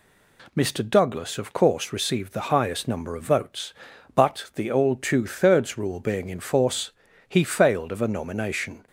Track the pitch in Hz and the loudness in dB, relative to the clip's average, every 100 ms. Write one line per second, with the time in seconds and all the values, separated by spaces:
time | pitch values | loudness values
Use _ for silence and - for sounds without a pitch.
0 | _ _ _ _ - - 127 - 110 208 | _ _ _ _ -6 -2 -2 -2 2 4
1 | 151 80 85 - - - 165 80 - - | 4 -2 -8 -8 -8 4 4 4 -6 -4
2 | - 120 95 110 - 143 107 85 - 95 | -2 -4 -4 -8 0 2 2 -2 -4 -4
3 | 82 82 80 139 - - - - - - | -4 -8 2 0 0 -12 -14 -14 -20 -20
4 | _ - 135 - - - 110 123 135 131 | _ 2 2 0 -12 -6 0 2 2 0
5 | - 135 107 - 185 175 117 - 101 87 | 0 0 0 2 4 4 2 -6 -6 -4
6 | 110 98 90 90 - 139 123 - - _ | -4 -4 -6 -10 0 2 2 -2 -8 _
7 | _ _ _ 185 160 - 160 95 82 98 | _ _ _ 0 0 4 4 4 -4 -2
8 | 113 98 76 101 107 - - 82 _ | -2 -2 -4 -4 -4 -4 -6 -12 _